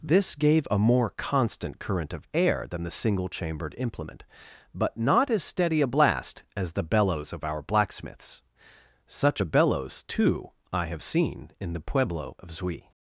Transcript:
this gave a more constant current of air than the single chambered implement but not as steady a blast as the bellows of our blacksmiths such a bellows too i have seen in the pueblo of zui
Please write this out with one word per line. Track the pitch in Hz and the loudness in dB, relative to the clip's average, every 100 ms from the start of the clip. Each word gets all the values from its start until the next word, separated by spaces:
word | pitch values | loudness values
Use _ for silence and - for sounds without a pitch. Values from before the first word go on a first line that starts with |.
this | 156 180 190 | 4 2 2
gave | - 147 156 - | 2 4 4 4
a | 101 | 4
more | 110 123 113 | 6 6 2
constant | - - 139 117 - 80 - | -2 0 2 2 0 -6 -6
current | - 92 76 | -2 -2 -2
of | 82 - | -8 -4
air | 165 180 67 58 | 0 2 0 -4
than | 85 | -4
the | 85 | -2
single | - 113 98 92 | 0 0 0 -2
chambered | - 82 78 78 - | -4 -4 -4 -6 -4
implement | 123 - 78 - - - - - _ | -6 -6 -10 -12 -20 -20 -20 -20 _
but | 92 107 - | -2 -2 0
not | 117 190 269 | 2 2 2
as | 214 | 0
steady | - - 170 160 | -2 0 0 2
a | 139 | 2
blast | 135 139 67 - - _ | 4 4 2 -6 -12 _
as | - 90 | -6 -4
the | 98 | -4
bellows | 80 107 101 78 73 | 2 2 4 0 -4
of | 82 | -6
our | 78 76 | -6 -6
blacksmiths | - 107 101 - 65 - - - _ _ - - _ _ _ | 0 0 0 -4 -12 -12 -14 -14 _ _ -20 -20 _ _ _
such | - 143 - | 0 0 2
a | |
bellows | 90 135 160 80 65 - | 0 4 4 2 -2 -8
too | - - 208 78 - _ _ | -6 2 2 2 -6 _ _
i | 90 85 | -4 -2
have | 80 | -4
seen | - 165 127 - - _ | 0 0 0 -2 -14 _
in | 90 | -6
the | 85 | -4
pueblo | - 135 123 82 65 - | -2 -2 0 -2 -6 -12
of | 82 | -12
zui | 82 92 80 _ _ | -6 -6 -6 _ _